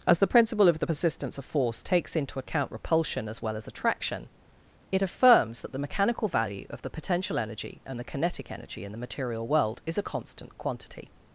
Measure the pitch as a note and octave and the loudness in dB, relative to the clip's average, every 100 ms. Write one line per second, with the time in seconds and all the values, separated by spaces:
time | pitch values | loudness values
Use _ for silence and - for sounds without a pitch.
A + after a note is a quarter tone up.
0 | - E3+ F#3 A#3+ A3+ G#3 F#3+ D#3 D3 D3+ | 4 4 6 6 6 6 6 6 0 2
1 | E3+ - B2+ - - D3+ B2 A2 - F3+ | 2 0 -4 -6 -2 0 2 0 2 0
2 | - E3 C#3 - - D3+ C3+ - - E3 | 2 -2 -2 -6 -4 -4 -2 -6 2 2
3 | D#3 - A2 A2+ A2+ A2 - - A#3 - | 2 -2 -4 -4 -2 -4 -6 -2 -2 -2
4 | - G#2+ A#2 - - - - - - F#3+ | -4 -6 -8 -18 -20 -20 -20 -20 -4 0
5 | F#3+ - B3+ G#3 A2 A#2 - C3+ C#3+ - | 0 4 6 8 4 -4 -4 -6 -4 0
6 | G#3 A#3 G#3 B2+ G#2+ G2+ - A#2+ - - | 0 0 -2 -2 -2 -6 -10 -10 -8 -8
7 | - F3+ - C#3+ G#2+ A2 - - - B2 | -2 -2 0 -2 -2 -6 -10 -12 -10 -8
8 | - C#3 E3+ - - - - - G2 A2 | -6 -2 -2 -2 -8 -10 -10 -10 -8 -8
9 | A#2+ - B2+ A2+ A#2 D3+ A2 A2+ - E3+ | -6 -4 -4 -4 2 2 2 -2 -4 -4
10 | - B2+ - - - - C#3+ B2 - - | -2 -6 -4 -8 -10 -6 -6 -6 -8 -12
11 | - - - | -14 -20 -20